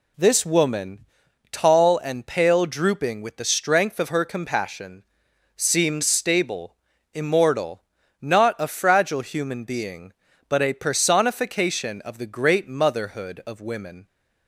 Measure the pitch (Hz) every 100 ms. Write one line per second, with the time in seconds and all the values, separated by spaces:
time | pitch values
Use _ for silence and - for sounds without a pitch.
0 | _ - 190 254 165 165 143 110 95 98
1 | _ _ _ _ _ - 165 160 170 175
2 | 135 127 - 180 170 175 170 135 185 202
3 | 127 107 107 - 117 - - 156 208 -
4 | 160 165 165 185 170 123 95 - 98 92
5 | _ _ _ _ _ - - 170 165 151
6 | - - - 170 139 98 85 _ _ _
7 | _ 156 151 160 165 120 85 92 _ _
8 | _ _ 139 185 233 - 151 - 185 190
9 | 190 143 123 151 139 123 113 123 104 87
10 | 92 _ _ _ _ 139 139 131 156 131
11 | - 175 233 - 254 - 180 - 117 101
12 | - 113 113 120 143 190 151 131 151 117
13 | 101 113 92 90 - 110 107 113 95 87
14 | 101 _ _ _